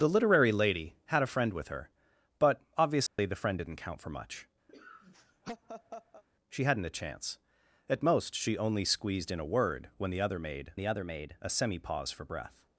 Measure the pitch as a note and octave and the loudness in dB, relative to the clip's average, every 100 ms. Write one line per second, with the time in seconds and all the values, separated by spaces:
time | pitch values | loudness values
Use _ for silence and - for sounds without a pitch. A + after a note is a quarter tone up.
0 | D#3 G3+ A3+ F3+ A#2+ G#2 G#2+ F2 D#2+ - | 4 4 6 8 8 6 4 2 -6 -14
1 | - D3+ C3 C3 A2+ F2 C#2+ C#2 C2+ _ | -2 0 2 0 0 -2 -6 -8 -10 _
2 | _ _ _ _ D3 - _ - D#3+ D3 | _ _ _ _ 4 4 _ 0 2 2
3 | - - G2+ F#2+ A2 F#2 E2 D#2 F2 D#2 | 0 -2 -2 0 -2 -2 -6 -8 -10 -10
4 | E2+ C#2 - - - _ _ - - - | -10 -10 -12 -16 -18 _ _ -20 -20 -20
5 | F#3+ F3+ _ _ - A#3 _ A3+ _ A#3 | -20 -20 _ _ -14 -14 _ -16 _ -16
6 | _ - _ _ _ - C3+ A#2+ E2 - | _ -20 _ _ _ 0 2 2 -2 -6
7 | E2 G#1+ - - _ _ _ _ - C3 | -8 -8 -12 -12 _ _ _ _ -4 0
8 | D3+ C#3+ - - - G2 A2 G#2 F#2 - | 4 2 0 -4 -2 0 0 0 0 -2
9 | G#2 F#2+ E2+ F2 D2+ A2+ G2+ C#2 - _ | 0 -2 -2 -6 -2 0 0 -2 -10 _
10 | F#2+ F#2 G2+ F#2 D#2+ C#2+ C#2 - G2+ G#2 | -4 0 0 -2 -6 -8 -8 -6 -4 -4
11 | F2 D#2+ D2+ - F#2+ - A#2+ F2 - D#2 | -6 -8 -10 -10 -6 -2 -2 -4 -6 -6
12 | C2+ - C#2 D#2+ - _ _ | -6 -10 -10 -10 -10 _ _